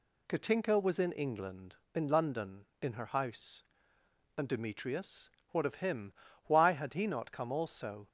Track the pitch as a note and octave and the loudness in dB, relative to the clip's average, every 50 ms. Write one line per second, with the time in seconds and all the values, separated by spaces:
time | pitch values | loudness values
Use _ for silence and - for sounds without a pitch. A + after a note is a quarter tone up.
0 | _ _ _ _ _ - - D#3 - - A3 A3+ G#3+ - G#3+ G#3 F#3+ F#3+ F3 - | _ _ _ _ _ -4 -4 -4 2 2 2 2 4 4 4 4 4 2 2 2
1 | F3+ F3 - - D3 C3+ A2+ G2 F#2+ F#2+ F#2 F#2 F#2+ F#2 - _ _ _ _ E3 | 0 0 0 -2 -2 -2 -2 -4 -6 -6 -8 -10 -14 -16 -18 _ _ _ _ -2
2 | D#3 C#3 D3+ D#3+ E3 D3+ B2 A2+ G#2 G2 F#2+ G2+ G2+ _ _ _ - C3+ G#2 A#2+ | 0 4 4 4 4 2 -2 -4 -6 -6 -10 -16 -20 _ _ _ -4 -4 -4 -4
3 | A#2 - - C3+ C3+ A#2+ A2+ - - - - - _ _ _ _ _ _ _ _ | -8 -2 -2 -2 -2 -2 -6 -8 -10 -10 -10 -12 _ _ _ _ _ _ _ _
4 | _ _ _ _ _ _ _ - C#3+ A#2+ C3+ A2 A2+ A2+ G#2 - - C3 B2+ F3 | _ _ _ _ _ _ _ -4 -2 0 0 0 0 -4 -4 -4 -4 -4 -4 -4
5 | F#3+ - - - - - _ _ _ _ - E3+ D3 C#3 - - F#3 F#3+ D#3 A2+ | -4 -6 -8 -8 -10 -14 _ _ _ _ 0 0 0 0 -2 0 -2 -2 -2 -2
6 | G2+ G2 - - - - - _ _ - D3+ D#3 D#3+ F3+ F3 C3+ D3+ B2+ - E3 | -6 -10 -14 -18 -20 -20 -20 _ _ 6 8 8 8 8 6 4 -4 -4 -2 -2
7 | G#3 G#3+ D#3 A#2 - - - - B2+ A#2+ C3 D#3 E3 D#3 - - - A2 G#2 G#2 | 0 0 0 -4 -4 -8 -8 -6 -4 -4 -2 -4 -4 -4 -6 -6 -6 -6 -8 -8
8 | G#2 _ | -12 _